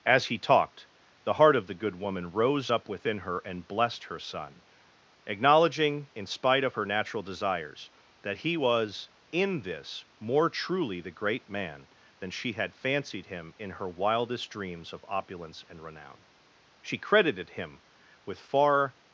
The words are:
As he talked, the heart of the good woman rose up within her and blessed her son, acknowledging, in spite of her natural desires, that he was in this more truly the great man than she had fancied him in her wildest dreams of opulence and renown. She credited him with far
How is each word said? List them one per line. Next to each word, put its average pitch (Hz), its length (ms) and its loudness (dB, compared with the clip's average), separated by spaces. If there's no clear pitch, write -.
As 123 220 4
he 117 100 -2
talked, - 500 4
the 110 100 2
heart 151 220 8
of 104 120 0
the 98 80 -6
good 95 200 -4
woman 90 360 -4
rose 120 400 2
up 117 180 0
within 104 320 -4
her 90 200 -6
and 90 280 -10
blessed 113 380 -2
her 82 140 -10
son, 76 440 -10
acknowledging, 147 880 4
in 104 100 -6
spite 131 380 2
of 127 140 -2
her 107 100 -2
natural 104 380 -2
desires, 90 680 -4
that 101 160 -6
he 170 180 -2
was 120 560 0
in 180 320 0
this 80 420 -8
more 139 300 2
truly 135 520 -2
the 85 100 -10
great 107 380 -4
man 82 400 -8
than 92 120 -8
she - 220 -6
had 98 220 -4
fancied 131 520 -4
him 85 320 -12
in 101 120 -10
her 92 180 -8
wildest 110 600 0
dreams 90 440 -10
of 85 140 -14
opulence 90 600 -8
and 82 140 -18
renown. 76 420 -16
She - 180 -8
credited 147 520 2
him 73 320 -10
with 98 140 -10
far 143 560 2